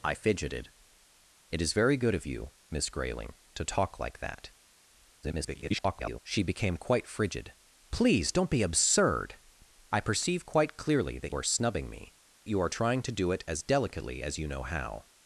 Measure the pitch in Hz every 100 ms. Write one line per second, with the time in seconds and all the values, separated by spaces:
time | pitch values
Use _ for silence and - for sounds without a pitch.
0 | 78 73 110 98 71 65 - _ - _
1 | _ _ _ _ _ 80 82 104 120 139
2 | 120 95 71 60 52 _ _ 73 - -
3 | 64 58 55 - _ - - - 95 -
4 | 60 - - - - - _ _ _ _
5 | - _ 73 78 - 69 - - 98 -
6 | - 58 - - 87 - 101 85 - 123
7 | - - 104 - - - _ _ - -
8 | 240 135 117 180 185 139 90 82 - -
9 | 170 64 50 - - - - - - 107
10 | - 107 - 180 - 160 151 - - 147
11 | 76 60 - 69 - - 117 82 62 55
12 | - - _ _ - 101 87 - 117 127
13 | 120 104 90 92 - 85 - 139 107 -
14 | 58 64 71 76 76 67 65 82 58 53
15 | - _